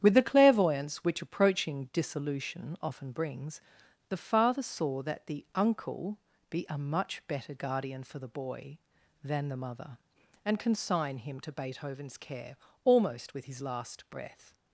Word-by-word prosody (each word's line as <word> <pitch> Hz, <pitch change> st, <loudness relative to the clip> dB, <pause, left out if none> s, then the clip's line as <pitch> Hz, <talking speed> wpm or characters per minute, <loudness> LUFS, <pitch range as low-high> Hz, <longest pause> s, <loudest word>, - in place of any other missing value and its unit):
With 205 Hz, 0 st, +8 dB
the 255 Hz, -, +10 dB
clairvoyance 195 Hz, -, +7 dB
which 170 Hz, -1 st, +1 dB
approaching 165 Hz, -9 st, +2 dB
dissolution 145 Hz, -1 st, -3 dB
often 135 Hz, -3 st, -6 dB
brings, 145 Hz, 0 st, -6 dB, 0.5 s
the 190 Hz, -, -2 dB
father 235 Hz, +8 st, +4 dB
saw 140 Hz, -, -3 dB
that 150 Hz, +1 st, -6 dB
the 145 Hz, -2 st, -7 dB
uncle 210 Hz, -1 st, 0 dB, 0.3 s
be 170 Hz, +1 st, -3 dB
a 155 Hz, -, -4 dB
much 145 Hz, +7 st, -2 dB
better 145 Hz, -2 st, -5 dB
guardian 135 Hz, -1 st, -4 dB
for 140 Hz, -, -12 dB
the 130 Hz, -2 st, -10 dB
boy, 135 Hz, +4 st, -9 dB, 0.4 s
than 145 Hz, 0 st, -2 dB
the 135 Hz, -, -5 dB
mother, 130 Hz, +1 st, -9 dB, 0.4 s
and 210 Hz, 0 st, +1 dB
consign 175 Hz, -, 0 dB
him 130 Hz, +3 st, -9 dB
to 155 Hz, -, -9 dB
Beethoven's 135 Hz, 0 st, -8 dB
care 125 Hz, -2 st, -11 dB, 0.3 s
almost 215 Hz, -, +5 dB
with 135 Hz, -2 st, -9 dB
his 135 Hz, -1 st, -11 dB
last 125 Hz, -3 st, -7 dB
breath. -, -, -13 dB
145 Hz, 145 wpm, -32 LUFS, 135-180 Hz, 0.5 s, the